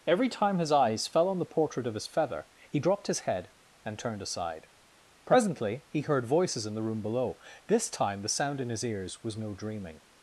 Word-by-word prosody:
Every 260 0 +5
time 200 -4 +2
his 165 -2 0
eyes 110 -7 +5
fell 165 +3 +4
on 190 -2 -1
the 160 - 0
portrait 150 -6 0
of 120 - -2
his 105 - -5
feather - - -1 0.2
he 150 - 0
dropped 190 +7 +2
his - - 0
head - - -3 0.3
and 105 -1 -7
turned 110 -5 -5
aside. 80 -4 -5 0.6
Presently 155 - +3
he 155 - -1
heard 135 -3 +1
voices 150 -3 +2
in 105 0 -6
the 110 - -3
room 110 0 -3
below. 115 +5 -2 0.3
This - - +3
time 100 0 -1
the 105 - -5
sound 140 +3 +1
in 120 - -4
his 115 0 -3
ears 95 -7 -5
was 110 -2 -6
no 105 -2 -7
dreaming. 100 -6 -9
120 Hz, 210 wpm, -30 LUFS, 105-155 Hz, 0.6 s, Every